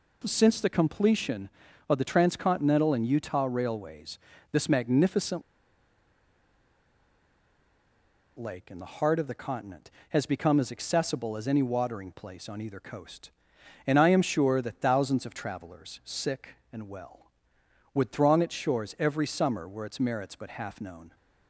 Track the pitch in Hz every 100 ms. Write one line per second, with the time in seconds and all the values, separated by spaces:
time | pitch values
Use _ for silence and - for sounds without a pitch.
0 | _ _ 214 - 220 - 208 - 160 -
1 | 208 220 - 107 98 _ - - - 135
2 | - 180 175 - - 180 147 147 156 127
3 | 117 147 - 143 131 123 123 110 87 78
4 | - - _ - _ 151 - 135 120 127
5 | 185 202 - - - _ _ _ _ _
6 | _ _ _ _ _ _ _ _ _ _
7 | _ _ _ _ _ _ _ _ _ _
8 | _ _ _ - 113 92 - 87 90 -
9 | 151 165 143 - - 123 101 85 - -
10 | _ 156 - 139 156 147 127 123 - 170
11 | 160 131 117 107 117 143 127 123 123 110
12 | 92 - 98 90 - 104 110 95 - 104
13 | 87 - - _ _ _ - - - 139
14 | 160 185 180 - 135 131 120 - 135 131
15 | 135 135 120 - 113 92 85 87 80 -
16 | - - 147 135 - - _ 113 104 98
17 | 85 - _ _ _ _ _ _ _ 139
18 | 131 - 147 160 170 - - 123 104 -
19 | 151 147 147 - 147 104 85 104 107 -
20 | 123 113 95 - 101 - 104 - 98 85
21 | 82 _ _ _